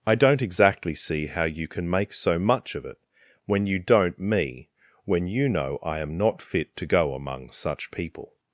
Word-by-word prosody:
I 110 Hz, -, +5 dB
don't 135 Hz, +3 st, +6 dB
exactly 95 Hz, -6 st, +3 dB
see 75 Hz, 0 st, -2 dB
how 80 Hz, +3 st, -2 dB
you 80 Hz, 0 st, -3 dB
can 85 Hz, +2 st, -6 dB
make 95 Hz, +3 st, 0 dB
so 85 Hz, -, +1 dB
much 120 Hz, +8 st, +1 dB
of -, -, -8 dB
it, -, -, -12 dB, 0.5 s
when 100 Hz, 0 st, +1 dB
you 95 Hz, -1 st, +1 dB
don't 90 Hz, -1 st, +4 dB
me 95 Hz, -11 st, -1 dB, 0.4 s
when 90 Hz, +1 st, +1 dB
you 130 Hz, +9 st, +1 dB
know 70 Hz, -, -2 dB
I 80 Hz, -1 st, -4 dB
am 75 Hz, 0 st, -6 dB
not -, -, +1 dB
fit -, -, -3 dB
to -, -, -5 dB
go 70 Hz, -, +3 dB
among 65 Hz, -2 st, -9 dB
such -, -, -4 dB
people." 85 Hz, -1 st, -9 dB
85 Hz, 195 wpm, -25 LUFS, 75-100 Hz, 0.5 s, don't